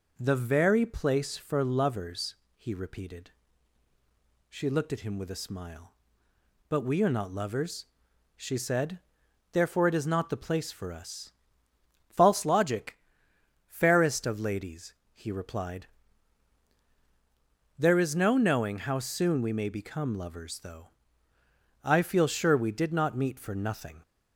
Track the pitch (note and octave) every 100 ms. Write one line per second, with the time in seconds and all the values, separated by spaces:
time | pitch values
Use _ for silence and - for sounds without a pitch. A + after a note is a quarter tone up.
0 | _ _ B2+ C3+ A#2+ C#3 F3 A3 A#3 -
1 | D3 C#3 C#3 - - C#3+ C3 B2+ C#3 A2+
2 | E2+ F2 - - _ _ - F#2 F#2 -
3 | F#2 F2 F2+ _ _ _ _ _ _ _
4 | _ _ _ _ _ - D3 C#3 D#3 C3
5 | A2 G2 F#2+ F#2 - F#2+ F2 D2+ F2 _
6 | _ _ _ _ _ _ _ D3+ B2 D#3
7 | G#3 A#2 F#2+ F#2+ G2+ B2 E3+ - - _
8 | _ _ _ _ - B2+ - B2 D3+ F3+
9 | _ _ _ _ _ F3 E3+ F#3 F3 E3
10 | C#3+ E3 D#3+ B2 - E3 - - F#2 E2
11 | E2+ - - _ _ _ _ _ _ _
12 | _ - F#3 G3 D#3 F#3 F3 A2 - -
13 | _ _ _ _ _ _ _ - E3+ F3
14 | D#3+ - B2 G#2+ A2 G2 F#2+ E2 - _
15 | _ _ A2 F#2+ F#2 A2+ F2+ F#2 - _
16 | _ _ _ _ _ _ _ _ _ _
17 | _ _ _ _ _ _ _ - D#3+ F3
18 | E3+ D#3 F#3+ C4 G#3 C3+ G#2+ G2+ C#3+ C3+
19 | B2+ - F3 D3 A2+ A2 G#2 G#2 - D#3
20 | C#3+ G2+ F2 E2+ E2+ - F2+ E2 E2 _
21 | _ _ _ _ _ _ _ _ - D#3+
22 | F3 F#3 D3+ - E3+ C#3 A2+ G#2+ D#3+ E3
23 | D3+ B2 C3+ - - G2 G#2 A2 - D#2
24 | _ _ _